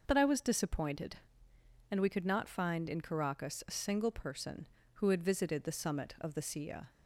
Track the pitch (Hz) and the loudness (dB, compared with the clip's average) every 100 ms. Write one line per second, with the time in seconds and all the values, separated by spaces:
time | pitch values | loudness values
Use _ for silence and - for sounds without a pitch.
0 | - 277 277 285 - - 185 - 151 143 | 4 6 6 4 2 2 0 0 -2 -4
1 | - - - - - - - - - 196 | -8 -10 -18 -20 -20 -20 -20 -20 -2 2
2 | 196 196 180 202 - - 175 165 165 165 | 2 2 0 0 -2 -2 0 0 0 -4
3 | - 160 143 143 143 - - - - 202 | -2 0 0 -2 -6 -8 -8 -4 -2 0
4 | 226 - 147 139 - - 151 - - - | 0 -2 -8 -6 -8 -8 -12 -18 -20 0
5 | 202 185 170 190 175 151 - - 170 143 | 2 4 2 0 0 0 -2 -4 -2 -2
6 | - - 160 151 - 151 147 80 139 _ | -4 -6 -6 -4 -6 -6 -8 -10 -12 _